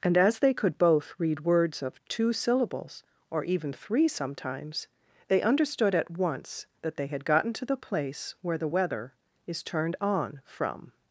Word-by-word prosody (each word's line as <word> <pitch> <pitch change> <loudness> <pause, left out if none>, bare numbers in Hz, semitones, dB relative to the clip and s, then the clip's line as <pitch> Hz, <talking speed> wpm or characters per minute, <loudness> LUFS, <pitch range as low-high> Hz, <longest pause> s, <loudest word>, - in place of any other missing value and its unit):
And 180 0 +4
as 205 +5 +6
they 270 +1 +6
could 195 - 0
both 160 -4 +5
read 160 -2 0
words 170 -2 +3
of 130 - -7
two 230 0 +1
syllables 240 +3 -1 0.3
or - - -2
even 175 -5 -1
three 240 - +2
sometimes, 140 - -5 0.4
they 190 -1 +4
understood 245 -5 +3
at 170 0 +1
once 170 -4 -3
that 160 - -5
they 140 - -2
had 140 -1 -6
gotten 160 +10 +4
to 255 - -5
the 275 +1 0
place 145 - -4
where 170 -3 -2
the 155 -1 -2
weather 155 - -1 0.3
is 170 -1 -5
turned 165 +1 -2
on 200 -8 -1
from. - - -6
170 Hz, 175 wpm, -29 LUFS, 155-215 Hz, 0.4 s, as